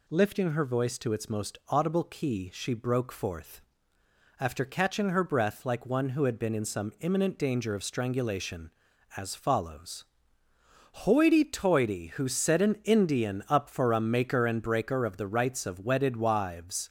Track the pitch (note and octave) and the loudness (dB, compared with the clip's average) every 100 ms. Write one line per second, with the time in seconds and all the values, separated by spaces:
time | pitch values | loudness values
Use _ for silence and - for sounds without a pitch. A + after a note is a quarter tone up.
0 | _ D#3+ G3+ - F3+ D3+ C#3 A#2+ A#2+ - | _ 2 2 2 -2 0 0 0 0 -2
1 | A#2+ G#2+ - G#2+ G2+ - - C#3 D#3 E3 | -4 -4 -4 -6 -6 -12 0 0 2 -2
2 | - - D3+ G#2 F2+ - - A2+ A#2+ B2 | -4 -6 -4 -4 -6 -8 -6 -4 0 0
3 | B2+ - G#2+ E2 - - _ _ _ _ | 0 -6 -6 -6 -12 -20 _ _ _ _
4 | _ _ _ _ B2+ - B2+ - F#3+ - | _ _ _ _ -4 -2 -4 0 -2 0
5 | G3+ F3+ F3 C#3 G#2+ - B2+ A#2+ A#2 C3 | 0 2 2 2 2 -2 -4 -4 -2 -2
6 | C3+ C3 C3+ A2 A2+ A2 G#2+ A2 G#2 - | -2 0 0 0 -2 -2 -4 -4 -6 -6
7 | E3 F#3+ F#3+ - C#3+ B2 A2+ G2+ - - | -2 0 0 0 -2 0 -2 -4 -4 -4
8 | B2 B2+ A#2+ F#2+ - F2 D#2+ _ _ _ | -2 -2 -2 -4 -6 -10 -14 _ _ _
9 | _ - F#2+ - - B2 E2 D2+ F2+ - | _ -12 -10 -4 0 0 -2 -12 -14 -16
10 | - _ _ _ _ _ _ - _ - | -18 _ _ _ _ _ _ -20 _ -4
11 | - C4+ D#4+ D#4+ D4+ - F#3+ D3+ A#2 F#2 | 2 6 6 6 4 0 4 4 4 -2
12 | E2 - C3 - - E3 G#3+ G3+ - A3 | -8 -4 -4 0 2 4 4 0 4 4
13 | F3+ C3+ G#2+ G2 - D3 - - B2 A2 | 4 2 0 -4 0 0 0 0 2 2
14 | A2+ A#2+ B2 C3 A#2 A2+ A2+ A2+ A2 C3 | 2 0 2 2 2 0 0 -2 0 -2
15 | A#2 F#2+ G2+ A2+ B2+ C3 G#2 F2+ G2+ C3 | -2 -4 -2 0 0 -2 -8 -6 -2 0
16 | C3+ A#2 A2+ G#2+ F#2 E2+ E2+ - - | 0 0 2 2 -2 -8 -10 -10 -8